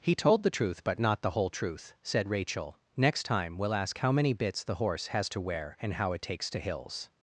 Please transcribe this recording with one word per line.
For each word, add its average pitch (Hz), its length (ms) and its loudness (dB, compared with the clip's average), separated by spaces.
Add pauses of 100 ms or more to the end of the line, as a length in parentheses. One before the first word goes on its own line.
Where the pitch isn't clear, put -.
"He 170 120 4
told 214 260 6
the - 80 2
truth, 95 340 -2
but 92 140 0
not 107 240 2
the 101 80 0
whole 92 220 0
truth," - 500 -6
said 104 260 0
Rachel. 95 480 -2 (220)
"Next 135 240 4
time 87 380 -2
we'll 104 160 0
ask 98 240 -2
how 131 120 2
many 143 220 4
bits 104 300 -2
the 101 120 -2
horse 90 320 0
has 104 220 0
to - 100 -4
wear 82 400 -4
and 104 140 -2
how 90 200 0
it 87 100 -4
takes - 260 -6
to - 100 -6
hills. 78 520 -6 (180)